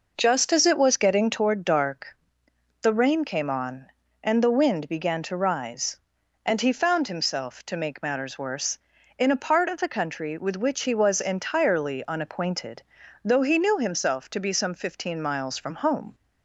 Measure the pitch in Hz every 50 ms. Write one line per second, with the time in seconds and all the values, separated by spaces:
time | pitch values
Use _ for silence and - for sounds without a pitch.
0 | _ _ _ - 208 233 247 262 - - 339 311 311 349 311 269 269 262 254 -
1 | 214 196 185 202 220 226 - - 214 214 214 202 175 - 160 147 143 139 135 _
2 | - - - _ _ _ _ _ _ _ _ _ _ _ _ _ - 226 220 220
3 | 240 269 311 320 302 - 190 160 147 143 135 131 127 127 127 131 135 - _ _
4 | _ _ _ _ - 214 220 233 226 240 240 254 302 285 202 156 147 - 165 160
5 | 160 175 165 165 156 - 180 180 190 190 175 143 123 117 120 131 - - - _
6 | _ _ _ _ _ _ _ _ _ - 226 214 233 254 240 - 339 349 349 339
7 | 285 - 180 165 - - - 139 131 123 - - - - 185 170 156 151 139 -
8 | - 147 143 135 135 131 - - 139 131 131 143 - - - _ _ _ _ _
9 | _ _ _ - 247 262 285 269 - - 311 339 359 349 370 - 370 330 - 220
10 | 175 165 - - 160 151 156 160 185 196 185 190 220 277 277 - - 262 233 214
11 | 214 202 190 - - 190 190 185 - - - 330 330 233 180 160 147 143 139 131
12 | - - 160 160 151 - - - 180 180 180 - - 113 - - _ _ _ -
13 | - - - _ _ 208 240 277 262 269 320 330 349 415 427 370 247 190 175 -
14 | - 156 131 131 - - - 208 190 202 185 - 208 180 175 - - 180 - -
15 | - 180 170 160 156 147 143 139 135 131 - - _ 147 160 - - 214 180 135
16 | 120 - - _ _ _ _ _